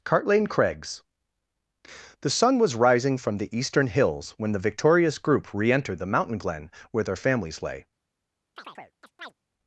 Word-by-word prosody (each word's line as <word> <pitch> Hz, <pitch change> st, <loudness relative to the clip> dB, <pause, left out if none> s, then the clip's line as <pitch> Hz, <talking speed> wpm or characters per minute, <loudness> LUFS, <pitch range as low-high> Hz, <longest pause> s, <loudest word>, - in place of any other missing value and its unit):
Cartlane 205 Hz, +5 st, +2 dB
Craigs. -, -, -2 dB, 1.2 s
The -, -, -2 dB
sun 250 Hz, +3 st, +4 dB
was 225 Hz, -, +3 dB
rising 125 Hz, +3 st, +3 dB
from 110 Hz, -5 st, -4 dB
the 105 Hz, +1 st, -8 dB
eastern 135 Hz, +4 st, +1 dB
hills 75 Hz, -, -1 dB
when 110 Hz, -1 st, -4 dB
the 100 Hz, -2 st, -4 dB
victorious 155 Hz, +7 st, +3 dB
group 145 Hz, -7 st, -1 dB
re 105 Hz, +4 st, +1 dB
entered 125 Hz, -, -1 dB
the -, -, -7 dB
mountain -, -, -1 dB
glen 75 Hz, +2 st, -8 dB, 0.2 s
where 110 Hz, -2 st, -2 dB
their 95 Hz, -, -4 dB
families 100 Hz, -, -2 dB
lay. -, -, -9 dB
125 Hz, 145 wpm, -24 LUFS, 105-150 Hz, 1.2 s, sun